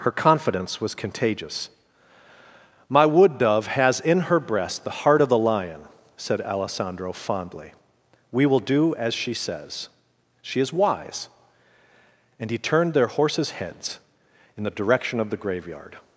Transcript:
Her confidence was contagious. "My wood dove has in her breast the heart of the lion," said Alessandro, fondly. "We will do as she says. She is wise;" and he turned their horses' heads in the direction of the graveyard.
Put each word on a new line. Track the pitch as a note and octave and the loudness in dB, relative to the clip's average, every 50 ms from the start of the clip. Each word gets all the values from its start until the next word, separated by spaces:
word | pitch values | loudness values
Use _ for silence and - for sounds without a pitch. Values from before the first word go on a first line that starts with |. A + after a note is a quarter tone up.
Her | - - | 0 -2
confidence | - - - D#3+ D#3+ D3 - B2 F#2+ F#2 F#2 F2+ - - | -2 4 4 4 4 4 2 -2 -2 -2 -6 -6 -6 -6
was | A2+ G#2 - | -6 -6 -6
contagious. | - - G2+ - - B2+ A2+ G#2 - E2 D2+ - - - - _ _ _ _ _ _ _ _ _ _ _ - - - - - - - - _ _ _ _ _ | -6 -8 -8 -4 -2 0 0 0 -2 -8 -12 -10 -12 -12 -14 _ _ _ _ _ _ _ _ _ _ _ -20 -20 -20 -20 -20 -20 -20 -20 _ _ _ _ _
"My | C3 C#3+ D#3 | 4 6 6
wood | D#3 D3+ E3+ G3 F#3+ C#3 | 8 8 8 6 6 6
dove | A2+ B2+ A2 G#2+ A2 G#2+ | 2 2 4 4 2 0
has | - - C#3 C3 C3 B2 - | -2 0 2 2 2 2 2
in | - D#3+ E3+ F#3 | 2 2 2 2
her | E3+ - F3 E3 | 2 2 0 0
breast | C3 - A2 G2+ F2 F2+ - - - | 0 0 -2 -2 -2 -4 -8 -10 -10
the | G#2 | -10
heart | - - - D3 D3 D3+ | -10 0 4 4 6 6
of | D3 | 6
the | B2+ B2 | 4 4
lion," | A2+ A2 A2+ A2 G2+ F#2 F2 D#2+ D2+ D2 - - - _ _ _ | 4 4 2 2 0 -2 -6 -10 -14 -18 -20 -20 -20 _ _ _
said | - - - A2 G2+ | -16 -4 -4 -4 -4
Alessandro, | - G#2+ G2+ G2 F#2+ F#2+ - - G#2+ F#2 F2+ F2+ F#2 F2+ | -2 -4 -4 -4 -4 -6 -4 -6 -6 -6 -6 -8 -8 -8
fondly. | F#2 - - - G#2+ F#2+ F2+ F2 F2 D#2+ D2+ D2+ - _ _ _ _ _ _ _ _ _ _ _ | -10 -8 -6 -4 -4 -4 -4 -8 -12 -16 -18 -18 -20 _ _ _ _ _ _ _ _ _ _ _
"We | A#2+ B2 C#3+ | 0 2 4
will | C#3+ C3+ C3 | 4 4 2
do | G2+ - C#3 C#3+ D#3 E3 D#3 | 2 2 2 2 2 2 0
as | - A#2 A#2 A2+ | -2 -4 -4 -4
she | - - - A2+ | -4 -6 -6 -6
says. | - - - F2 D2+ D2 - - - - - _ _ _ _ _ _ _ _ _ _ | -6 -6 -6 -8 -8 -10 -14 -14 -14 -14 -16 _ _ _ _ _ _ _ _ _ _
She | _ - - B2 | _ -4 0 0
is | C3+ C3 | 0 0
wise;" | D#3 F3 G3+ F#3+ A#2+ E2 D2+ - - - - - _ _ _ _ _ _ _ _ _ _ _ _ _ _ _ _ _ _ _ _ _ _ | 2 0 0 0 0 -4 -6 -12 -12 -12 -14 -14 _ _ _ _ _ _ _ _ _ _ _ _ _ _ _ _ _ _ _ _ _ _
and | A#2 A2 | -8 -6
he | A2+ A2 | -6 -6
turned | - - D#3 D#3+ E3+ E3+ D3+ | -2 0 2 2 2 2 4
their | C#3+ B2 A2 | 2 2 2
horses' | - - D3+ D3+ - - D3 - | 2 0 0 0 0 -2 -4 -4
heads | - - F#2+ E2+ - - - - - - _ _ _ _ _ _ _ _ _ _ _ | -6 -8 -10 -10 -10 -12 -12 -12 -12 -14 _ _ _ _ _ _ _ _ _ _ _
in | - G#2 | -8 -6
the | G#2 | -6
direction | F#2 - G#2 G#2 B2+ B2+ - - C3 A#2 | -4 -2 2 2 2 2 2 -4 -2 -2
of | A2 G#2 | -2 -2
the | A2 | -4
graveyard. | G2+ - G2+ F2+ F2+ D#2+ E2+ D#2+ D2 D2 - - - _ _ _ | -6 -4 -4 -4 -4 -6 -10 -14 -14 -16 -18 -20 -20 _ _ _